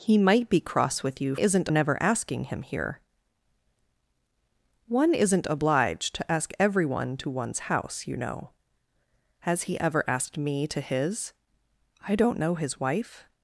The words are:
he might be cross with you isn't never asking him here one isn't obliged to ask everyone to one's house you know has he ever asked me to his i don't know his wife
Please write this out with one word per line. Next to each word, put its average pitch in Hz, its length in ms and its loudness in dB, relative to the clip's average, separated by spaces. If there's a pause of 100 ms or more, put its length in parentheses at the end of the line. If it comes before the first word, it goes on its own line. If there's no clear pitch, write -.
he 214 160 6
might 208 320 6
be 170 100 4
cross - 440 0
with 135 180 -4
you 135 140 -2
isn't 185 360 2
never 147 320 2
asking 151 420 -2
him - 160 -6
here - 380 -6 (1900)
one 277 280 2
isn't 190 340 2
obliged 143 680 2
to - 140 -8
ask 160 300 -2
everyone 151 580 0
to 147 120 -6
one's 120 300 -6
house - 460 -4
you 135 120 -6
know - 320 -8 (920)
has 175 240 -2
he - 160 -6
ever 156 300 0
asked 127 280 -4
me 147 300 -2
to - 140 -4
his 143 500 -4 (760)
i 202 100 0
don't 170 220 2
know 165 180 0
his 151 260 -6
wife 151 480 -4 (140)